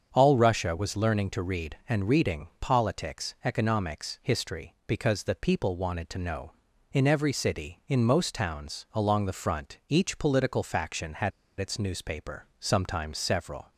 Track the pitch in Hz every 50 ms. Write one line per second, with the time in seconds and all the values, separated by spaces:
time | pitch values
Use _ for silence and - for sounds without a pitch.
0 | _ _ - 131 135 147 143 117 117 113 107 - - 90 85 85 104 95 - 101
1 | 107 110 110 104 101 92 - - 90 90 95 87 80 73 - - _ - 120 104
2 | 95 101 135 165 151 - 82 73 82 - _ _ - - 131 123 113 98 - -
3 | - 78 65 - - - - _ - 131 - - 110 110 113 107 95 80 76 _
4 | - - - _ _ - 120 - - - 92 80 - - _ _ _ - 113 -
5 | - 117 107 92 - - 98 _ - - 185 - - 101 90 87 92 90 87 85
6 | 82 _ - 95 87 87 80 67 65 - _ _ _ _ _ _ _ _ - 139
7 | 131 139 156 139 147 147 131 - - 104 87 - - - - _ _ - 139 127
8 | 117 117 131 170 175 - - - 104 85 78 73 73 71 - - - _ - 110
9 | 104 104 104 104 101 95 - - - 104 82 76 71 _ - _ _ _ 139 170
10 | 196 - - - - 151 131 131 127 123 - 113 92 - - 92 80 - - -
11 | 87 80 78 - 107 98 - _ _ _ _ - 98 - - - 104 95 85 -
12 | - - 82 76 _ - - - - _ _ _ - - - 98 90 - - 85
13 | 78 78 78 - - - 104 87 - - 73 64 - _ _